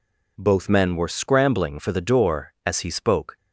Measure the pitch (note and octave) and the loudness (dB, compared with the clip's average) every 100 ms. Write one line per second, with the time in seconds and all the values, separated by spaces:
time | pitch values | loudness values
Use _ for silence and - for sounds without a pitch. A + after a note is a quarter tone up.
0 | _ _ _ - G2 G2 - G2+ F#2 E2+ | _ _ _ -2 2 2 2 2 2 0
1 | E2+ - - C3+ C#3 G#2 D#2+ C#2+ - F2+ | -2 -4 0 2 2 0 -2 -4 -4 -4
2 | F2 B2+ F#2+ D2+ C#2 _ - - E2+ - | 0 2 2 0 -8 _ -6 -6 -8 -4
3 | - F2+ - - _ | -2 -2 -4 -20 _